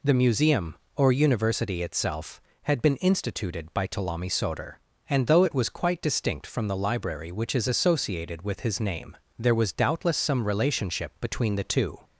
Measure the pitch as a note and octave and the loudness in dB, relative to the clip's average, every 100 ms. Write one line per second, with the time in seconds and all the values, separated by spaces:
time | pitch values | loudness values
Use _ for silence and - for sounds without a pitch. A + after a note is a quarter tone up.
0 | C#3 B2+ B2+ A2 D#3 B2+ E2 - _ - | 4 4 4 4 4 2 -2 -8 _ 2
1 | C3+ C3 D3+ A2+ A2 - F#2+ F2 F2 - | 4 4 4 4 2 0 -2 -2 -4 -2
2 | F#2 D#2 - - _ _ - C#3 D3 C#3 | -2 -4 -8 -16 _ _ -4 2 2 2
3 | F3+ F#3+ - - F#2+ E2 D#2+ - F#2+ - | 2 2 -2 -4 -4 -4 -4 -4 -2 -2
4 | F#2 E2+ F2+ - F#2+ D2+ C2+ - _ _ | -2 -2 -4 -2 -2 -4 -8 -14 _ _
5 | _ C#3 B2 E3 F#3 C3+ A#2 - F3 F3+ | _ 0 4 6 6 2 -2 0 -2 0
6 | D#3 - - D2+ - - G#2+ F#2+ G2 A#2 | -2 -2 -2 -4 -6 -4 -2 -2 -2 -2
7 | F#2 D2+ E2 F#2+ A#2 B2 A2+ A#2 F3+ E3 | -4 -6 -8 -6 -2 -2 0 2 2 2
8 | - F2 E2 E2 G2 G2 A#2 - G#2 E2+ | 0 -4 -4 -6 -4 -2 -2 -2 -2 -4
9 | - - _ - A#2+ A2+ A2 - A#2 D#3+ | -8 -18 _ -2 2 2 2 2 0 0
10 | E3+ - - C3 G#2 G2+ C3+ - F#2+ - | -2 -2 0 0 0 0 0 0 -4 -4
11 | E2+ _ - - A2+ G2+ G2 C#3 F2+ - | -8 _ -6 0 0 0 0 0 0 -4
12 | _ | _